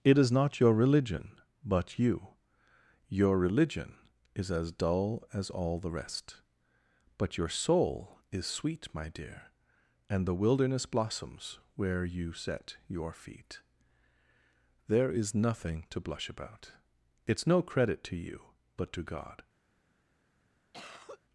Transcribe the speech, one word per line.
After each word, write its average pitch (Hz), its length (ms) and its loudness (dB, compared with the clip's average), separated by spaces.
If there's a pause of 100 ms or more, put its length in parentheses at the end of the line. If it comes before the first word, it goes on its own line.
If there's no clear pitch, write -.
"It 135 140 10
is 131 140 6
not 135 280 2
your 117 140 8
religion 120 640 4 (240)
but 92 360 0
you; 120 300 2 (760)
your 98 300 4
religion 92 640 2 (340)
is 92 160 -6
as 82 220 -2
dull 92 600 0
as 98 200 -6
all 85 260 -2
the 87 140 -4
rest. - 500 -10 (800)
But - 180 -2
your 82 120 -2
soul 120 680 0 (140)
is 92 160 -6
sweet, - 480 -6
my 78 140 -8
dear, - 420 -16 (580)
and 95 180 0
the 90 140 0
wilderness 131 460 2
blossoms - 720 -6 (160)
where 92 280 -2
you 87 300 -6
set - 440 -10 (100)
your 82 260 -8
feet. - 480 -18 (1300)
There 127 240 2
is 107 240 -2
nothing 101 560 -2
to - 80 -6
blush 85 300 -8
about. - 420 -16 (560)
It's - 180 0
no 175 160 4
credit 120 440 0
to - 100 -8
you, - 380 -12 (240)
but 87 160 -4
to 87 100 -8
God." - 400 -12 (1900)